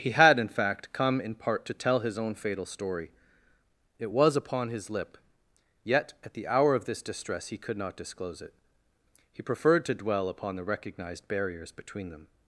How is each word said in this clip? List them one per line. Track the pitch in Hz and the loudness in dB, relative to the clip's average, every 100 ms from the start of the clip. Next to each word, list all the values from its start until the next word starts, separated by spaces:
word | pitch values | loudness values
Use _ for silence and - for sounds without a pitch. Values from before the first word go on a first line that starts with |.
He | 131 | -2
had, | 117 160 131 | 8 10 10
in | 107 | 2
fact, | - 101 98 - | 0 0 -2 -8
come | - 131 131 | 0 2 2
in | 107 | -2
part | 110 - 107 | -4 -2 -2
to | - | -4
tell | - 127 127 | -2 2 2
his | 113 104 | 2 -2
own | 113 | -4
fatal | 107 104 98 | -2 -4 -4
story. | 87 - 98 87 80 _ _ _ _ _ _ _ _ _ | -6 -6 -4 -4 -6 _ _ _ _ _ _ _ _ _
It | 113 | -4
was | 113 156 139 | 4 4 4
upon | - 127 117 | -2 -4 -2
his | 113 95 | -6 -4
lip; | 104 - - _ _ _ _ _ _ | -6 -6 -12 _ _ _ _ _ _
yet | 104 131 - - | 0 0 0 -16
at | - | -14
the | - - | -10 0
hour | 127 147 131 | 4 4 4
of | |
this | - 110 | 0 -6
distress | - 95 - 87 - | -6 -10 -6 -6 -6
he | 110 | -10
could | - 104 | -6 -6
not | 95 - | -6 -8
disclose | 85 - 90 78 | -14 -8 -8 -8
it. | 76 _ _ _ _ _ _ _ _ | -16 _ _ _ _ _ _ _ _
He | - | -12
preferred | 117 117 151 165 - | -6 2 4 4 2
to | |
dwell | 107 101 101 95 | -4 0 0 -2
upon | - 101 | -4 -6
the | 95 | -6
recognized | 90 104 107 90 87 87 _ | -4 -6 -6 -10 -10 -12 _
barriers | 101 98 85 82 | -2 -2 -6 -14
between | - - 104 90 | -16 -12 -10 -10
them. | 78 78 _ | -12 -20 _